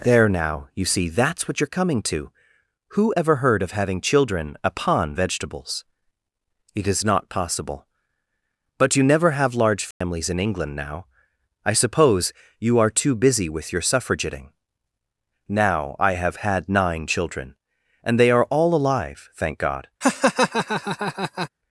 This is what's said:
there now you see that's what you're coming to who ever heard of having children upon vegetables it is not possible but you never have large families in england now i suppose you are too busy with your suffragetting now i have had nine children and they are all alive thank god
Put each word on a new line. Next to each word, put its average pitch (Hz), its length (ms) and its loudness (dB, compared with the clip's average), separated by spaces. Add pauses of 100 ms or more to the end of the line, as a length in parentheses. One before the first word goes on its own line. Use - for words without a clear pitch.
there 120 280 6
now 78 440 -2
you 95 120 -4
see 90 240 -2
that's 123 380 -2
what - 140 -6
you're 143 80 -2
coming 175 360 -2
to 73 280 -6 (640)
who 214 240 2
ever 160 200 2
heard 117 260 2
of 90 100 -6
having 95 280 -2
children 95 640 0
upon 92 540 0
vegetables 78 720 -6 (880)
it 98 120 -4
is 98 180 0
not 101 260 0
possible 82 560 -6 (920)
but 131 160 2
you 135 80 4
never 156 280 4
have 135 240 -2
large 110 300 2
families 87 440 -6
in 87 100 -2
england 87 380 -2
now 73 300 -10 (580)
i 104 80 0
suppose 110 600 2 (240)
you 117 200 2
are 110 120 4
too 139 240 -2
busy 107 340 2
with 78 240 -8
your 87 80 -2
suffragetting 76 680 -4 (1000)
now 92 500 0
i 95 140 2
have 87 240 -4
had 95 320 -2
nine 87 380 0
children 76 480 -6 (500)
and 117 160 2
they 120 100 8
are 120 200 6
all 165 240 2
alive 135 600 -2
thank 80 220 -4
god 69 320 -4 (1800)